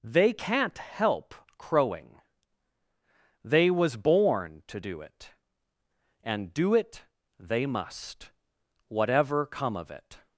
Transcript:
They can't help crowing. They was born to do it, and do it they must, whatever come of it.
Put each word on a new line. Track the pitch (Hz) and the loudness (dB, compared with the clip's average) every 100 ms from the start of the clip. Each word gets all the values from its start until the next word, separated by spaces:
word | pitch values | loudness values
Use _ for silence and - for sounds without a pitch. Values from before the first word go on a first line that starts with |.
They | 113 143 214 | 2 4 4
can't | 220 - 247 262 - | 2 -2 -2 -2 -6
help | - - 208 95 - - _ _ | -16 -2 0 0 -6 -20 _ _
crowing. | - 156 127 82 60 - _ _ _ _ _ _ _ _ _ _ _ _ | 0 2 2 -4 -12 -20 _ _ _ _ _ _ _ _ _ _ _ _
They | 110 156 180 | 2 4 4
was | 175 170 117 | 4 0 2
born | 143 180 202 107 85 78 - | 2 4 4 0 -4 -14 -12
to | 104 | -10
do | 101 82 | -8 -10
it, | 78 _ - _ _ _ _ _ _ _ _ _ | -12 _ -20 _ _ _ _ _ _ _ _ _
and | 117 107 92 | -6 -4 -4
do | 139 180 | -2 2
it | 226 214 - _ _ _ _ | 2 0 -16 _ _ _ _
they | 87 117 | -4 -2
must, | 139 113 87 - - - - _ _ _ _ _ _ | -2 -4 -8 -12 -16 -18 -20 _ _ _ _ _ _
whatever | 107 107 131 139 147 | -2 2 2 2 -2
come | 143 - 135 | -4 -4 -4
of | 98 80 | -4 -10
it. | 71 _ - _ | -16 _ -20 _